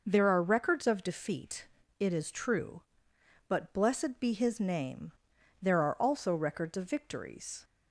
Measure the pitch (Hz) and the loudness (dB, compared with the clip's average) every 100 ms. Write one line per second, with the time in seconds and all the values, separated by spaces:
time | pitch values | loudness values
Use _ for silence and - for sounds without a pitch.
0 | - 202 202 180 175 226 - 330 - 208 | 2 4 6 4 4 2 2 0 2 0
1 | 180 - - 143 - - - _ _ _ | -2 -6 -6 -6 -8 -14 -16 _ _ _
2 | 202 170 147 - - 202 - 170 _ _ | 0 0 -4 -6 -2 -2 -2 -12 _ _
3 | _ _ _ _ _ 185 160 190 214 262 | _ _ _ _ _ -2 -2 0 2 2
4 | 311 247 240 202 240 220 190 170 131 127 | -4 -2 -2 0 -2 0 -2 0 -4 -8
5 | 165 _ _ _ _ _ 190 175 147 - | -14 _ _ _ _ _ 2 4 4 2
6 | 254 294 - 170 151 - 165 190 185 294 | 0 0 -2 0 -2 -2 -6 -6 -4 -6
7 | _ 127 85 - - - - _ _ | _ -10 -10 -12 -14 -14 -16 _ _